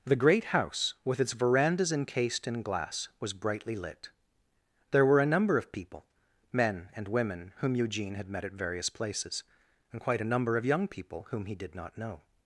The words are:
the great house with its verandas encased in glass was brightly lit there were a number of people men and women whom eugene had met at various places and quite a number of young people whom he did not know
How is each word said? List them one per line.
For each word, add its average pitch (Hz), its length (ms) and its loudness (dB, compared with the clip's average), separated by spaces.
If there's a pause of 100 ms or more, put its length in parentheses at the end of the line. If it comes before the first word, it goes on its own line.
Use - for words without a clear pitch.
the 139 120 4
great 156 300 4
house - 500 0 (100)
with 127 140 0
its 123 140 2
verandas 139 580 4
encased 135 560 -2
in 117 160 -4
glass 90 440 -4 (120)
was 104 140 -6
brightly 104 420 -4
lit 87 340 -10 (800)
there 139 160 8
were 139 140 8
a 139 60 4
number 175 320 4
of - 140 -2
people 85 340 -12 (460)
men 104 440 0
and 107 120 -8
women 98 500 -2
whom 131 180 0
eugene 104 400 -2
had 98 120 -8
met 95 160 -6
at 95 100 -8
various 90 360 -4
places - 540 -6 (480)
and 113 100 -10
quite 120 180 0
a 107 60 -2
number 117 320 0
of 117 80 -2
young 160 220 2
people 87 420 -12
whom 104 160 -6
he 104 100 -8
did 90 200 -12
not 85 220 -10
know 107 240 -8 (240)